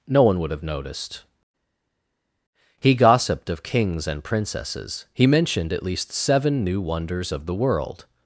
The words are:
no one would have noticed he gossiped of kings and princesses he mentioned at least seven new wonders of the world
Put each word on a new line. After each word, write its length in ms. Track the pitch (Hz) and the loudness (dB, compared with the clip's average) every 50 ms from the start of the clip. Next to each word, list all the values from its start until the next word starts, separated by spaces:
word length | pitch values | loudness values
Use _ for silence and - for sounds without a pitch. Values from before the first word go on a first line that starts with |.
| _ | _
no 160 | - 131 139 131 | 2 4 6 6
one 160 | 110 95 90 | 6 4 2
would 120 | 82 76 | -2 -4
have 120 | 78 73 82 | -4 -6 -6
noticed 600 | 78 76 71 67 65 64 - - - - - _ _ _ _ _ _ _ _ _ _ _ _ _ _ _ _ _ _ _ _ _ _ _ _ _ _ _ _ _ _ _ _ | -6 -6 -6 -8 -10 -12 -12 -12 -12 -14 -18 _ _ _ _ _ _ _ _ _ _ _ _ _ _ _ _ _ _ _ _ _ _ _ _ _ _ _ _ _ _ _ _
he 160 | - 131 131 | 2 4 6
gossiped 540 | 117 120 113 120 123 - - 87 73 _ - | 8 8 8 8 6 4 -2 -4 -4 _ -8
of 140 | 85 - | -8 -8
kings 460 | - - - 123 110 95 85 80 76 78 | -8 -2 0 0 0 0 -2 -4 -4 -6
and 160 | 73 76 - | -6 -8 -6
princesses 800 | - 110 107 104 - - 58 - - - - - - - - - _ _ | -4 -4 -4 -2 -4 -8 -8 -8 -8 -10 -10 -10 -12 -14 -14 -16 _ _
he 120 | - 127 | 2 4
mentioned 460 | 131 147 156 170 - - 101 82 80 | 4 6 4 2 0 -2 -2 -2 -2
at 120 | 87 - - | -4 -4 -4
least 280 | 92 92 - - - | -4 -4 -6 -6 -8
seven 520 | - - - - 135 135 135 151 143 135 104 | -8 -6 0 2 2 2 2 0 -2 0 0
new 160 | 90 92 101 | -2 -2 -2
wonders 520 | 95 80 82 82 82 80 90 90 90 - | -2 -2 -4 -4 -4 -4 -4 -6 -4 -6
of 140 | 87 71 73 | -6 -6 -6
the 80 | 80 90 | -6 -4
world 520 | 98 123 135 107 78 69 - - - - _ _ _ _ | -2 0 0 0 -2 -4 -6 -10 -16 -20 _ _ _ _